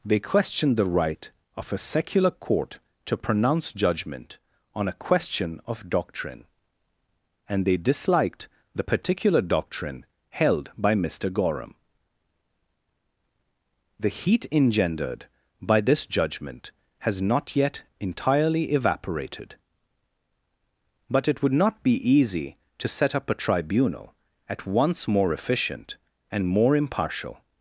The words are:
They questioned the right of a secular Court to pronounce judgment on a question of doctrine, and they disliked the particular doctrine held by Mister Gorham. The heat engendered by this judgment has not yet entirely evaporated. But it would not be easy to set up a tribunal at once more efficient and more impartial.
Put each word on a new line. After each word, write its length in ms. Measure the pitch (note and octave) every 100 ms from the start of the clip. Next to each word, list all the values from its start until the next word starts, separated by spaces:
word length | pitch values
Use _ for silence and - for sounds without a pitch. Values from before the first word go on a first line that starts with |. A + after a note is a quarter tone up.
They 160 | G#2 G#2+
questioned 580 | - G3+ - - D3+ A2+
the 120 | F#2+
right 420 | F2 D#2+ D#2 - _ _
of 180 | - -
a 40 | G2
secular 540 | - D#3 - G3 F#3
Court 480 | - - F#2 C2+ - _ _
to 120 | - A2+
pronounce 560 | - G#2+ A#2+ E3 -
judgment 640 | G2 G2 E2 - C2 B1 - _ _ _
on 140 | - G2
a 120 | -
question 600 | - F3+ - - F2 E2 -
of 220 | A2+ F#2
doctrine, 560 | F2+ - - - A#1+ A#1+ _ _ _ _ _ _ _ _ _ -
and 180 | G2
they 120 | F#2+ F#2
disliked 720 | F2+ C#3+ - E3+ G#2 - - _ _
the 100 | -
particular 600 | - A2+ - F#3 G#3+ D#3+
doctrine 640 | F2+ E2+ - - D#2 C2 - _ _
held 420 | - D3+ E2+ C#2+ -
by 160 | G2+
Mister 380 | G#2+ E2 - G2
Gorham. 440 | G2 F2+ C#2+ A1+ - _ _ _ _ _ _ _ _ _ _ _ _ _ _ _ _ _ _ _ _ _ _
The 140 | G#2
heat 320 | - F3 A3+ -
engendered 720 | D#3 C3 G#2+ F2 D#2+ C#2 A#1+ - _ _ _
by 200 | F#2+ A2
this 240 | G#2 D3
judgment 640 | - G2 D#2+ - C#2+ B1 - _ _ _
has 220 | - F#2+
not 340 | G2 C3 -
yet 280 | C#3+ C#3 - - _
entirely 680 | G2 - - C#3 D#3 D#3+ D#3+
evaporated. 840 | C#3+ A#2 E2 - D#2+ C2 - A1+ - _ _ _ _ _ _ _ _ _ _ _ _ _ _ _
But 180 | C3 C#3+
it 140 | C#3
would 120 | C#3
not 300 | C3+ G#3 -
be 140 | B2+ A#2
easy 640 | A#2+ C#3+ A#2+ F#2 C#2 - _ -
to 120 | -
set 260 | - C#3
up 160 | C#3+ -
a 100 | -
tribunal 720 | - F2+ D#2 G#2 B2+ C2 - _ _ _ -
at 200 | G#2 G2
once 400 | G2+ D3+ F3 -
more 260 | G2+ F#2+
efficient 640 | D2+ - B2 - A#1+ - - _ _ _
and 160 | G#2+ F2+
more 300 | G2 A#2+ D3
impartial. 640 | C#3+ - D#2+ - C2 A1 _ _